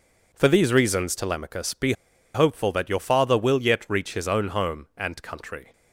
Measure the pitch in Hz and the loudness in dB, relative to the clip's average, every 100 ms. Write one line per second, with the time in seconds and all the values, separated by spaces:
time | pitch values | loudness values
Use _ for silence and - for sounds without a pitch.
0 | _ _ _ _ 139 180 143 127 117 95 | _ _ _ _ 4 4 4 4 4 0
1 | 90 - 95 82 73 92 - - 131 - | -2 -4 -4 -4 -6 -8 -10 -4 -2 -2
2 | _ _ _ 120 156 - 104 90 92 95 | _ _ _ 0 0 2 -2 -2 -2 -4
3 | - 131 127 120 117 135 120 113 - 101 | 0 2 4 2 2 2 2 0 0 -4
4 | - 98 87 107 98 101 90 78 69 - | -2 -6 -2 -2 0 -2 -4 -6 -14 -8
5 | 95 85 - - - 78 - _ _ | -8 -8 -14 -14 -12 -14 -16 _ _